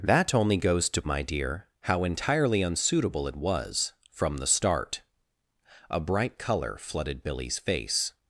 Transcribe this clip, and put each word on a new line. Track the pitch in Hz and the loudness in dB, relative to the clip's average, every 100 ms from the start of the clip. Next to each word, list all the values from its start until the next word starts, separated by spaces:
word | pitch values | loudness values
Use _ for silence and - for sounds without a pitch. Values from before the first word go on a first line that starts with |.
"That | 98 139 190 | 6 4 4
only | 120 104 98 | 2 4 4
goes | 90 87 85 | 4 4 2
to | - | -2
my | 76 71 | -2 -4
dear, | 71 73 65 80 - _ | -2 -2 -2 -4 -10 _
how | - 90 | -2 0
entirely | 90 82 - 151 139 107 | 0 -2 0 2 2 2
unsuitable | 90 85 - 170 107 73 69 | 2 0 0 0 0 -2 -4
it | |
was, | 71 82 87 50 - - _ - | -2 -2 -2 -2 -4 -6 _ -20
from | - 78 71 | -2 -2 -2
the | 67 | 0
start." | - 101 78 53 - _ _ _ _ _ _ _ - - | 2 2 0 -2 -10 _ _ _ _ _ _ _ -20 -4
A | 85 | -4
bright | 80 98 123 - | 0 0 0 -4
color | - 101 62 50 | -2 -2 -2 -8
flooded | - 80 76 67 | -6 -4 -4 -4
Billy's | 76 65 64 - | -6 -6 -6 -6
face. | - 80 52 - - _ | -2 -4 -2 -4 -4 _